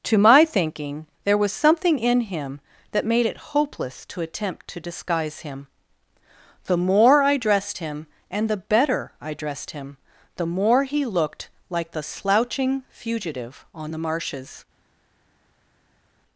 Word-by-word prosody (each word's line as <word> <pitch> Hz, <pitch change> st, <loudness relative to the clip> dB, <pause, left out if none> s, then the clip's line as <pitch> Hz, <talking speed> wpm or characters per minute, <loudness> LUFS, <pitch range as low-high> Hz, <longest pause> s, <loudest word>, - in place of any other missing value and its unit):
To 220 Hz, -, +3 dB
my 235 Hz, +10 st, +10 dB
thinking, 155 Hz, -, -3 dB, 0.2 s
there 205 Hz, +1 st, +4 dB
was 205 Hz, -1 st, +1 dB
something 320 Hz, 0 st, +3 dB
in 245 Hz, +1 st, +3 dB
him 150 Hz, -, -6 dB, 0.3 s
that 210 Hz, -, -1 dB
made 230 Hz, +1 st, +3 dB
it 300 Hz, -, -9 dB
hopeless 290 Hz, -, -2 dB
to 175 Hz, -, -7 dB
attempt 180 Hz, +3 st, -6 dB
to 175 Hz, -2 st, -9 dB
disguise 165 Hz, -3 st, -3 dB
him. 140 Hz, -3 st, -10 dB, 1.0 s
The 180 Hz, -, +1 dB
more 210 Hz, +11 st, +6 dB
I 280 Hz, 0 st, +4 dB
dressed 205 Hz, -4 st, 0 dB
him 155 Hz, -2 st, -7 dB, 0.2 s
and 210 Hz, +3 st, -1 dB
the 215 Hz, -, 0 dB
better 230 Hz, +8 st, +1 dB
I 155 Hz, 0 st, -6 dB
dressed 150 Hz, -2 st, -6 dB
him, 140 Hz, -2 st, -11 dB, 0.4 s
the 170 Hz, -, -2 dB
more 215 Hz, +10 st, +3 dB
he 290 Hz, +1 st, -1 dB
looked 175 Hz, -, -3 dB, 0.2 s
like 170 Hz, -2 st, -4 dB
the 155 Hz, -2 st, -5 dB
slouching 245 Hz, -, 0 dB
fugitive 160 Hz, -, -6 dB
on 155 Hz, 0 st, -8 dB
the 160 Hz, -, -6 dB
marshes. 160 Hz, -5 st, -5 dB
195 Hz, 145 wpm, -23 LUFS, 155-235 Hz, 1.0 s, my